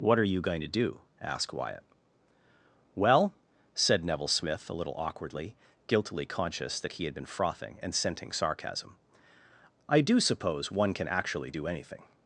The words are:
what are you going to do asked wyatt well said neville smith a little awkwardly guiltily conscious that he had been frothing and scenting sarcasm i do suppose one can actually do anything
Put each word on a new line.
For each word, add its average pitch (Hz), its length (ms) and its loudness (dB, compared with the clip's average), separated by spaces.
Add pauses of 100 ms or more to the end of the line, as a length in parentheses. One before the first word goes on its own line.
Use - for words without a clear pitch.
what 110 160 6
are 113 60 6
you 95 180 2
going 85 200 0
to 76 60 -4
do 104 340 -2 (200)
asked - 320 -6
wyatt 53 300 -6 (1120)
well 131 400 6 (400)
said 98 280 4
neville 76 240 -2
smith - 400 -2
a - 60 -8
little 82 240 -6
awkwardly 78 580 -6 (300)
guiltily 101 400 0
conscious - 540 -4
that - 140 -6
he 82 120 -4
had 71 80 -4
been 69 140 -10
frothing - 560 -4
and 90 100 -4
scenting - 380 -4
sarcasm - 640 -4 (920)
i 147 140 6
do 226 180 4
suppose 80 520 0
one 101 240 2
can 87 120 -2
actually 71 460 -2
do 76 180 -6
anything 82 360 -8 (220)